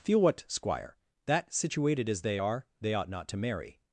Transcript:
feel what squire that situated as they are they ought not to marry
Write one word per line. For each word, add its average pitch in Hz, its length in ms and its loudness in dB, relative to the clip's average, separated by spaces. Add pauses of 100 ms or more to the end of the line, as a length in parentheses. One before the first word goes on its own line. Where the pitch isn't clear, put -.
feel 214 160 4
what 170 280 4
squire - 500 -4 (300)
that 156 260 0
situated 147 560 0
as 95 140 -2
they 101 160 0
are 107 300 -2 (120)
they 107 140 -2
ought 95 160 -2
not 92 200 -8
to 104 80 -6
marry 98 440 -6 (120)